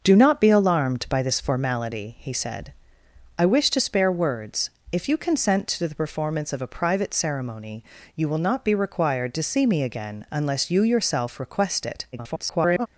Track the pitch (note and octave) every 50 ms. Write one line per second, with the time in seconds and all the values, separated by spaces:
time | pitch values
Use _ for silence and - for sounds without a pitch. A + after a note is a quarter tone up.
0 | _ F#3+ F#3+ G3+ B3+ D4 D4+ - A3 G#3+ G#3+ G#3 G3 F#3 F3 D#3 C#3 C3 B2+ B2+
1 | - - C#3 C3 B2+ C3 B2 - - - C3+ B2+ C3+ B2+ B2+ A#2+ A#2 A#2 A2+ A2
2 | G2+ A2 A#2 - - C3+ B2 - - B2 A2 G2+ - - - - _ - - _
3 | _ _ _ - - - - - F3 F3+ G#3+ D4 C#4+ - - C4+ - - - G3
4 | F#3+ F#3+ F3+ E3+ F3 D3+ B2 A2+ G#2+ G#2+ - - - - _ _ _ - - F3
5 | - - D4 D#4 - F4 E4 C4+ - G#3+ F#3+ G3 - - - - F3 D#3 D3+ -
6 | D#3 D3 - - D3+ D#3 D#3+ D#3 D3+ - - B2+ C3 - - - F3 E3+ F#3 G3
7 | G3+ - - - - D#3 C#3+ C#3 B2+ A#2+ A2+ A2 G#2+ G#2+ G#2+ A2+ - - - -
8 | - - _ - D#3+ D3 D3+ D#3 E3 F#3 A#3+ C4 _ G#3+ G#3 G3 G3 F#3+ - -
9 | E3 D3+ C3+ B2+ B2 B2 - D#3+ D#3 - - C#4 C#4 B3 F#3+ D3+ C3+ B2 - A2+
10 | G#2+ G#2+ G#2 G#2+ - _ - D3 D3+ C#3+ C#3 C3+ - - E3+ F#3+ G#3+ A3+ A#3+ A#3
11 | - - - C3 A#2+ A#2+ - - - _ - - G3+ F3+ - - - - - -
12 | - _ - A#2 A#2 - - - - - - F3+ D#3+ F3 F3 F#3 A#3+ - _